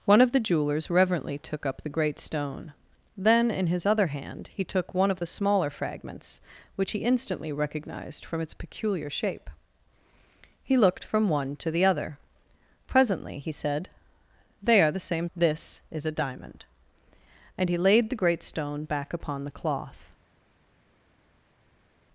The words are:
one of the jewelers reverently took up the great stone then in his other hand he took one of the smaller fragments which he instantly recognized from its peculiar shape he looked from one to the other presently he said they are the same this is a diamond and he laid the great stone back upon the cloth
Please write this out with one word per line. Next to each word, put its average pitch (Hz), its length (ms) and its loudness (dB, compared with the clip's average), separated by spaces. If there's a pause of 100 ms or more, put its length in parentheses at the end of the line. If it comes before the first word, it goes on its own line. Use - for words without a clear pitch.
one 208 160 8
of 247 100 6
the 262 80 4
jewelers 156 500 0
reverently 175 480 2
took - 260 -8
up - 200 -4
the 151 60 -4
great 151 300 -2
stone 147 540 -6 (420)
then 233 360 4
in 185 160 0
his 175 180 0
other 208 220 2
hand 139 440 -8
he - 120 -6
took - 320 -2
one 190 160 4
of 180 100 -4
the 170 80 -4
smaller 196 420 0
fragments - 720 -8 (380)
which 196 160 -2
he 208 60 -2
instantly 233 520 0
recognized 151 720 -6
from - 160 -6
its 160 140 -6
peculiar 175 560 -4
shape - 400 -4 (1120)
he 262 140 2
looked 202 260 4
from 214 260 0
one 143 280 0
to - 140 -4
the 170 120 2
other 156 340 2 (720)
presently 214 520 2
he 147 120 -6
said 147 380 -2 (760)
they 220 180 6
are 156 100 6
the 180 100 -4
same 170 340 -2
this 160 560 0
is 151 160 -6
a 156 60 -2
diamond 135 520 -6 (920)
and 180 120 0
he 175 100 0
laid 214 320 6
the 240 60 -2
great 170 280 2
stone 147 400 -4
back 147 280 -4
upon 139 300 -4
the 143 80 -6
cloth - 580 -4 (2000)